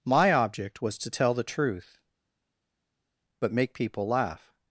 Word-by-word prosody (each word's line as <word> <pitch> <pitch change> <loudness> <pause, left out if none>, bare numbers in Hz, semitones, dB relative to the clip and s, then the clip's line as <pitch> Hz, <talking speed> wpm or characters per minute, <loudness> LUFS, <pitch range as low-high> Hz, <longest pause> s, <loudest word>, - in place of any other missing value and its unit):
My 170 +10 +6
object 105 - 0
was 110 -2 -3
to - - -5
tell 120 +1 +2
the 120 -1 -2
truth, 125 - -4 1.4
but - - -1
make 125 +1 +1
people 105 -3 -4
laugh. 125 +1 -1
120 Hz, 140 wpm, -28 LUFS, 110-130 Hz, 1.4 s, My